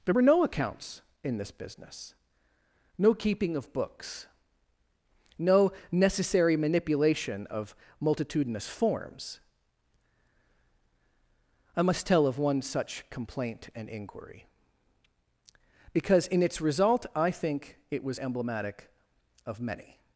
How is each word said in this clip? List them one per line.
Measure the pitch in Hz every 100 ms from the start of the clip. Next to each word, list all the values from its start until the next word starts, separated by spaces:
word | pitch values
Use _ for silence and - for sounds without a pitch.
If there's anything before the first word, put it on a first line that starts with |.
There | -
were | 214
no | 254 330
accounts | 330 - 117 - - - _ _
in | 139 113
this | 101
business, | - - - - - - _ _ _ _ _ _ _ _ -
no | 208
keeping | 220 214 208 180 156
of | -
books, | 135 110 - - - - _ _ _ _ _ _ _ _ _ _ -
no | 170 196 196 - -
necessary | 175 190 196 180 185 170
manipulation | 160 151 170 160 147 156 151 - 98 107
of | 107 107 - - _
multitudinous | 151 151 143 156 131 107 -
forms. | - 226 135 - - - - _ _ _ _ _ _ _ _ _ _ _ _ _ _ _ _ _ _ _ _ _ _ _
I | -
must | 180 - -
tell | 175 139
of | 127
one | 147 139
such | 127 143 - - -
complaint | - 113 - 120 110 -
and | 117 107
inquiry, | 110 101 - - - _ _ _ _ _ _ _ _ _ _ - _ _ _ -
because | 165 - 185 -
in | 185
its | 175 -
result | 156 143 202 240 -
I | 151 170
think | - 165 143 - - _
it | 143
was | 135 123
emblematic | 135 123 120 110 101 - - _ _ _ _ _
of | - 107
many. | 120 95 - _ _